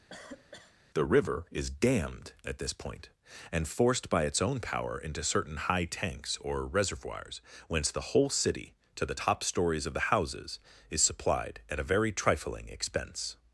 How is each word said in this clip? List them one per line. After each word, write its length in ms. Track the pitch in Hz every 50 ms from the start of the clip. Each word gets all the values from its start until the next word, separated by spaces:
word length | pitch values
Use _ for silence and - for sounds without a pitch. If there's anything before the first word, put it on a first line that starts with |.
| _ _ - - - - 277 - _ _ - - - - _ _ _ _ _
The 100 | 80 71
river 420 | 67 - 85 - 78 65 - - _
is 200 | - 76 71 67
dammed 600 | 69 - - 120 135 101 73 64 64 52 52 - - - -
at 140 | 65 67 -
this 140 | 71 - -
point, 360 | - - 65 - - - - _ _ _ - - - - -
and 160 | - 82 80
forced 440 | - - - 120 123 127 - - -
by 140 | 98 90 76
its 180 | 73 - - 92
own 160 | 117 143 123
power 400 | - - - 60 60 60 60 60
into 240 | - 78 73 71 73
certain 340 | - - 101 - 76 78
high 280 | 73 - - 90 90 87
tanks 520 | 82 - - - 90 64 57 - - - -
or 280 | - 71 71 67 65
reservoirs, 760 | 65 73 98 101 95 80 65 - 62 53 50 50 - - - _ - - - -
whence 240 | _ 82 80 73 -
the 180 | - 65 65 -
whole 200 | - - 139 139
city, 460 | - - - 92 - - - - _ _ _ _ _
to 100 | - -
the 80 | 76
top 320 | 69 - - 98 104 - -
stories 420 | - - 101 87 85 80 78 76
of 80 | 85 64
the 160 | - - -
houses, 480 | 123 110 85 - - 50 - - - - _ - - - - -
is 100 | 78 73
supplied 600 | - - - - - - 76 62 58 - - - - -
at 100 | 73 71
a 60 | 71
very 260 | 78 92 104 110 110
trifling 580 | 107 - - - 90 - - - 57 55 55 50
expense. 680 | 53 - - - - - 64 - - - - - - _ _ _